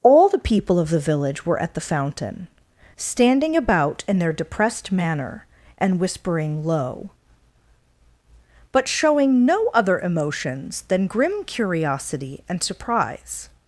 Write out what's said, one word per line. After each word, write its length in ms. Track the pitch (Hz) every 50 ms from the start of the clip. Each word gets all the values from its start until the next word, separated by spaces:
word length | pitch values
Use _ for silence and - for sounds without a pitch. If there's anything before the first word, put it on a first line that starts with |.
| -
All 260 | 247 277 311 370 403
the 100 | 392 294
people 400 | - - 226 196 - - 180 175
of 100 | 165 151
the 100 | 170 160
village 460 | 143 160 151 143 143 135 143 - -
were 140 | 170 165 -
at 140 | - 156 -
the 80 | 165
fountain, 680 | - - 165 147 139 139 139 - 123 98 - - 180 - _ _ _ _ _ _ - - -
standing 640 | - - - - - 240 247 254 277 285 320 311
about 460 | 330 247 226 208 165 143 147 - - -
in 120 | - 196 185
their 140 | 170 165 156
depressed 580 | 156 156 - - - 214 233 - - - -
manner, 540 | 196 185 175 165 160 147 131 - - 214 - _ _ _ _ - _
and 220 | _ 185 190 185 175
whispering 680 | 185 180 - - - 190 170 165 151 151 151 151 151
low, 460 | 160 165 156 131 127 - - - 190 _ _ _ _ _ _ _ _ _ _ _ _ _ _ _ _ _ _ _ _ _ _ _ _ - - _ _ _ - - _
but 160 | - 262 254
showing 580 | - - - - 302 302 294 277 269 262 247 247
no 240 | 269 349 427 440 480 -
other 260 | 233 208 190 185 -
emotions 840 | - 180 170 160 147 147 147 - - 147 127 135 139 - - - - -
than 180 | 185 185 196
grim 360 | 180 - 220 269 349 415 415 381
curiosity 960 | - - - 220 190 175 160 160 147 135 139 - - - 135 139 131 139 - _
and 160 | - 180 175 -
surprise. 840 | - 190 - - - 240 220 143 107 - - - - - - - - _ _ _